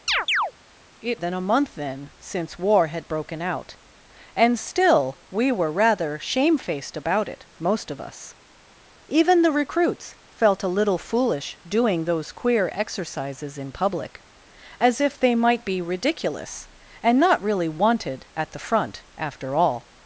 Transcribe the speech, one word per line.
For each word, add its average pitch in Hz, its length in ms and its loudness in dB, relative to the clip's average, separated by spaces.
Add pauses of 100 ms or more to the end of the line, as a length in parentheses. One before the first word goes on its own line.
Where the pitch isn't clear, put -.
(1000)
It 233 200 -4
than 175 180 -4
a 185 140 -4
month 262 280 0
then 143 420 -8
since - 400 -8
war 185 300 4
had 160 200 -10
broken 156 340 -6
out, 170 340 -8 (580)
and 233 240 4
still 175 640 2 (100)
we 247 220 0
were 170 200 0
rather 175 460 2
shamefaced 254 800 -2
about 175 320 -2
it, - 180 -14 (140)
most 180 320 -2
of 127 80 -8
us; - 340 -14 (760)
even 330 320 6
the 330 100 6
recruits 294 640 0 (160)
felt 202 320 2
a 180 100 0
little 202 240 2
foolish 226 600 -2 (100)
doing 196 380 0
those 165 260 -2
queer 233 420 0
exercises 143 840 -8
in 139 160 -10
public, 185 500 -4 (560)
as 247 220 4
if 277 180 0
they 240 160 4
might 233 300 2
be 185 160 -2
ridiculous 175 880 -4 (320)
and 240 180 4
not 349 220 4
really 190 260 0
wanted 160 680 -2
at 156 180 -6
the - 80 -12
front 135 440 -2 (140)
after 139 360 -6
all. 147 380 0 (140)